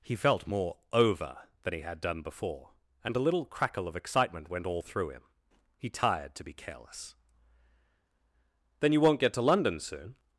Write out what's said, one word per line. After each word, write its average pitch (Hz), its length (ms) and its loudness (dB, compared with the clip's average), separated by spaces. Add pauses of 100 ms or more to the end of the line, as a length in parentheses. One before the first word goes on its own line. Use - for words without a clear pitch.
He - 140 -4
felt 139 320 2
more 95 300 -2 (140)
"over" 104 560 2 (160)
than 87 100 -4
he 82 80 -6
had 82 200 -10
done 82 220 -4
before, 76 480 -8 (340)
and 117 120 -4
a 123 40 2
little 165 260 2
crackle 98 420 -4
of 82 80 -8
excitement 87 540 -2
went 87 160 -4
all 87 160 -2
through 87 280 -4
him. 62 140 -16 (540)
He 120 120 -8
tired 85 460 -2
to - 80 -14
be 87 80 -14
careless: - 640 -16 (1600)
"Then 151 120 4
you 151 80 6
won't 151 200 8
get 123 140 4
to 120 80 0
London 127 380 4
soon?" 78 360 -12 (240)